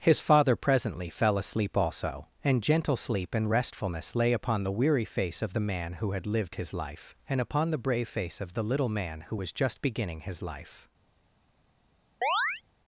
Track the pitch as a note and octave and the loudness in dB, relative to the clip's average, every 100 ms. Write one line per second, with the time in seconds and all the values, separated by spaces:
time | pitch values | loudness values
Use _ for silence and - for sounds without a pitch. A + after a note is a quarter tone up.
0 | - D3+ - D3+ C3+ A#2 - C3 G#2+ E2 | 6 4 6 6 6 2 4 2 2 -4
1 | F2 - A2 G2+ - A2+ G2+ G#2 E2+ - | -6 2 2 4 0 0 0 2 2 0
2 | D#2+ C#2+ - _ C#3+ B2+ B2+ D#3+ D#3 B2+ | -4 -6 -12 _ 2 2 4 2 2 0
3 | - G#2 F2+ A2+ G#2+ A2+ A#2+ - G2 E2 | 2 0 0 0 2 2 0 -2 -4 -2
4 | - A#2+ A#2+ A#2 - G#2+ F#2+ G2+ C#3+ C#3 | -2 0 2 2 2 0 0 2 2 2
5 | G#2+ - F#2 - G#2 G#2 G#2 F#2 E2+ E2+ | 0 -2 -2 -2 -2 0 0 -2 -4 -4
6 | G#2 G2 G2 A2 F#2+ - F2+ F2+ D2 D2 | -2 -2 0 -2 -2 -6 -6 -4 -6 -10
7 | - - - C3 A#2 D3 D#3+ D3+ B2 B2 | -16 -20 -4 -2 0 0 0 -2 0 -2
8 | A#2 A2+ F2 - F2 G2+ G#2+ C#3+ B2+ G#2+ | -2 -4 -4 -6 -6 -4 -2 0 0 -2
9 | F2 D#2+ - G#2+ F#2+ - C3 - C#3 A2+ | -4 -8 -8 -6 -6 -2 -4 -2 -4 -2
10 | F#2+ D#2+ F#2+ F2 F2 C#2+ - - - _ | -4 -6 -8 -8 -8 -10 -14 -18 -20 _
11 | _ _ _ _ _ _ _ _ _ _ | _ _ _ _ _ _ _ _ _ _
12 | _ _ B4+ E5+ - - _ _ | _ _ 0 0 0 -4 _ _